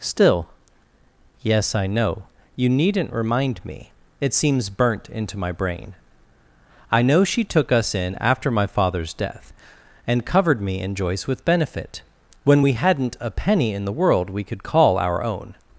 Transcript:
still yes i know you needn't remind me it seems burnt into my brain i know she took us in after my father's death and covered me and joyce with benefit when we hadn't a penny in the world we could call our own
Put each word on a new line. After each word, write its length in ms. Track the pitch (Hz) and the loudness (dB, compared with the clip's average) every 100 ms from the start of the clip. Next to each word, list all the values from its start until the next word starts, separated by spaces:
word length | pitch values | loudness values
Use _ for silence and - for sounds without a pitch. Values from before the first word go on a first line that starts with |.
still 460 | - - 185 90 82 _ _ _ _ _ _ _ _ _ | -8 4 4 4 -2 _ _ _ _ _ _ _ _ _
yes 320 | 107 110 101 | 0 0 0
i 100 | 107 | -2
know 400 | 95 110 104 85 - _ _ | -2 0 -2 -4 -12 _ _
you 140 | - 123 | -2 0
needn't 440 | 127 180 196 147 | 2 0 0 -4
remind 500 | 117 113 123 135 113 | -4 -2 0 -2 -4
me 280 | - - - _ _ _ | -10 -14 -18 _ _ _
it 140 | 139 | -4
seems 360 | - 151 135 101 | 0 2 0 -2
burnt 380 | 98 123 107 - | 0 0 0 -8
into 280 | 110 107 101 | -8 -8 -6
my 140 | 90 | -6
brain 440 | 85 92 85 - 92 _ _ _ _ _ _ _ - - | -4 -4 -4 -12 -18 _ _ _ _ _ _ _ -20 0
i 100 | 117 | 2
know 200 | 123 156 | 4 4
she 200 | 196 - | 2 0
took 280 | 214 160 139 | 0 0 2
us 240 | 120 110 | 0 2
in 200 | 98 90 | -2 -4
after 360 | 95 117 131 143 | -2 0 0 0
my 160 | 113 101 | 0 0
father's 460 | - 92 87 82 | 2 0 0 -6
death 400 | - 101 - - - - - - - | -6 -8 -8 -20 -20 -20 -20 -20 -12
and 200 | - 120 | -2 -2
covered 340 | - 185 175 120 | 2 2 2 0
me 220 | 101 95 | -2 -4
and 160 | 95 98 | -4 -2
joyce 280 | 90 98 - | -2 -2 -4
with 180 | 131 | -4
benefit 560 | - 175 151 85 - - - _ _ - | 0 0 0 -6 -10 -16 -20 _ _ -2
when 200 | 135 143 | 4 6
we 100 | 139 | 4
hadn't 440 | 117 175 156 123 - | 2 0 0 -2 -4
a 100 | 117 | -6
penny 440 | - - 202 117 | -2 0 2 0
in 100 | 101 | -2
the 80 | 98 | -4
world 380 | 120 180 104 90 | 0 2 2 0
we 120 | 98 | -6
could 220 | 101 95 | -6 -10
call 340 | - 160 135 92 | -2 4 4 4
our 240 | 90 87 | 0 -2
own 320 | 117 95 - - _ | -2 -6 -10 -18 _